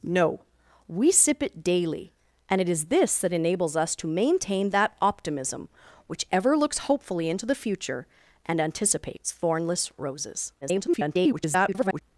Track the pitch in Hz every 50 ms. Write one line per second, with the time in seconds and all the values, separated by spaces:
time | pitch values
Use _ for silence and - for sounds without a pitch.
0 | - 156 175 185 170 156 - - _ _ _ _ _ _ _ _ _ - 165 180
1 | 247 339 392 - - 294 294 _ 233 - - 165 - 175 175 180 175 165 147 160
2 | - - _ _ _ _ _ _ _ - 190 190 185 170 175 156 156 - 262 370
3 | 359 - - - - 175 175 165 160 170 180 175 180 160 147 160 160 170 - -
4 | - 160 156 180 220 285 349 381 - - 196 190 196 202 190 202 208 - _ _
5 | - - - - - 160 151 135 131 - - 135 - - _ _ - - - -
6 | _ - 165 - - _ 185 185 190 262 302 302 294 294 - - - - 285 277
7 | - - 190 170 165 160 170 196 - 226 277 - - 226 196 - - - 127 127
8 | 143 _ _ _ _ _ _ _ _ - 170 165 156 160 - - 220 - - 151
9 | - - - - - - - - - 170 160 160 170 165 180 175 - - _ -
10 | 143 143 135 143 131 110 - - - - _ _ 139 143 180 196 185 - 349 -
11 | 147 151 - 180 180 302 247 - - 156 147 185 196 202 196 196 254 190 185 277
12 | _ _ _